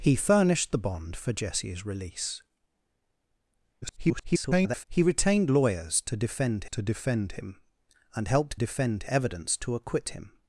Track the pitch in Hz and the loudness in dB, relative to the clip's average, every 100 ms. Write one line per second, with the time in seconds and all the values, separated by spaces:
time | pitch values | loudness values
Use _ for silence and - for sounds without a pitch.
0 | 143 135 - 202 180 170 - 123 98 85 | 4 2 4 6 6 2 0 -2 -2 -6
1 | 82 - - 107 101 - 104 90 104 98 | -8 -6 -6 -4 -4 -4 -6 -8 -6 -8
2 | 90 - - - _ _ _ _ _ _ | -8 -8 -8 -8 _ _ _ _ _ _
3 | _ _ _ _ _ _ _ _ - - | _ _ _ _ _ _ _ _ -14 0
4 | 165 - - 170 - 180 190 - - - | 0 0 0 0 2 2 2 -2 -2 2
5 | 170 175 196 208 160 139 127 90 80 - | 4 4 4 4 4 4 4 0 -2 -2
6 | - 107 113 - 131 107 - - 104 104 | -2 -4 -4 0 0 0 -4 -4 -2 -2
7 | - 117 98 - 98 - _ _ _ _ | -2 -2 -2 -6 -12 -16 _ _ _ _
8 | _ - 107 135 147 - 120 - 123 104 | _ -6 2 2 0 -4 -4 0 -2 -2
9 | - 135 123 87 80 - - 120 - 156 | 0 0 0 -4 -6 -4 -4 -4 -2 -4
10 | - - 85 _ | -4 -12 -16 _